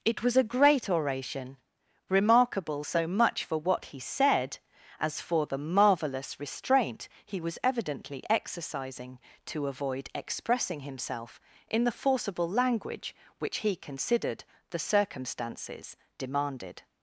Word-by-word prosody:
It 225 0 +1
was 245 0 +3
a 260 - +8
great 260 +1 +5
oration, 135 -5 -2 0.5
remarkable 195 -6 +4
so 165 +2 +1
much 200 +8 +3
for 160 - -2
what 180 +4 0
he 135 - -12
said, 275 - +2 0.4
as 155 0 -1
for 160 -3 0
the 135 - -4
marvellous 155 -5 +3
restraint 255 - 0 0.2
he 190 -3 -5
was 165 0 -4
evidently 155 - -2
exercising 135 - -3 0.3
to 145 -2 -3
avoid 135 -1 -4
expressing 230 -10 -1
himself 130 -4 -7 0.3
in 225 +2 +2
the 240 - +3
forcible 205 -10 0
language 240 +1 0 0.3
which 405 - -2
he 210 -3 +1
considered 160 - -2 0.2
the - - -4
circumstances 130 - -2 0.2
demanded. 135 -7 -4
165 Hz, 125 wpm, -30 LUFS, 135-225 Hz, 0.5 s, a